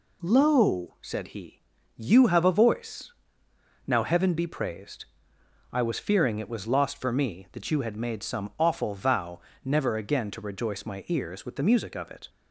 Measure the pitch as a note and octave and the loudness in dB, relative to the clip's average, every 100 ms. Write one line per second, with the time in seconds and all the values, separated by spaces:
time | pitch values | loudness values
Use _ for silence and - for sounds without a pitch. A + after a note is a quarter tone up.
0 | _ _ E3+ B3 D4+ D4 F3 F#2 F2 _ | _ _ 2 4 6 6 6 2 -4 _
1 | - A2 F#2+ G#2 E2+ _ _ _ _ - | -6 -6 -6 -10 -12 _ _ _ _ -12
2 | A2+ A#3+ A#3+ E3+ F3 F3 A#3 - - - | 4 6 8 6 4 4 4 2 -6 -14
3 | - _ _ _ _ _ _ _ - A#2+ | -16 _ _ _ _ _ _ _ -2 0
4 | - E3+ F#3 D#3+ E3+ - G2 F2 G2 - | 2 2 2 0 -4 -4 -6 -6 -14 -18
5 | - _ _ _ _ _ _ B2+ A#2 A2+ | -20 _ _ _ _ _ _ -2 -2 -4
6 | - G3+ C3+ G#2+ G#2 A2+ G2+ C3+ C#3 - | 0 2 2 0 -4 -6 0 0 0 -2
7 | B2+ B2 C3 F2 F#2+ - - D3+ A#2 G#2 | -2 0 -2 -4 -12 -12 -4 -2 -2 -4
8 | A#2+ A2 - A2 G2+ - E3 D#3 A2 G2+ | -6 -6 -6 -6 -6 0 0 0 -6 -2
9 | B2 A2+ F2 F2 - _ C3+ D3 C3+ A2 | -2 -2 -4 -12 -18 _ -2 0 0 -2
10 | G#2 C#3 G#2+ G2+ G2+ G2 A2+ G2+ - G2 | -2 -2 -2 -6 -8 -4 -4 -4 -8 -10
11 | - E3 E2+ F#2 - - D#3+ A#3+ G2 G2 | -4 -4 -4 -8 -10 -2 2 2 0 -8
12 | E2+ - - _ _ | -10 -12 -18 _ _